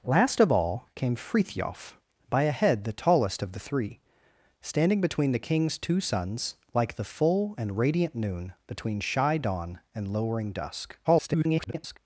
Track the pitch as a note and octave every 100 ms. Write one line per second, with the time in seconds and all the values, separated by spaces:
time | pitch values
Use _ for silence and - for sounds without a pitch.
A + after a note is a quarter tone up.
0 | A#2+ D3 B3 - G3+ G#2 E2+ F#2+ - -
1 | B2+ A#2+ - A3+ F#3 - F2+ - - -
2 | _ _ _ C3 D3+ C3 G3+ A#2 G#2+ -
3 | - E3+ G2+ - F#2+ G2 - C#3 G#2 -
4 | _ _ _ _ _ _ - D#3+ E3+ G#3
5 | F3 - C#3+ A#2+ - D#3+ D#3+ - - F3+
6 | - F#2+ F2 A2+ - - _ A#2+ A2+ -
7 | G#2 - D#3 F#3+ G#3 G#3 G#2+ G2 B2+ E3
8 | E3+ A#2 G#2+ F2 F2+ - - G#2 A2+ G#2
9 | - - C#3+ D#3+ A#2+ F#2 E2+ F#2 _ A2
10 | G2 G#2+ A2+ A2+ G#2+ F#2 D#2 - - -
11 | - E3 - E3 D#3+ D#3+ - D#3 - -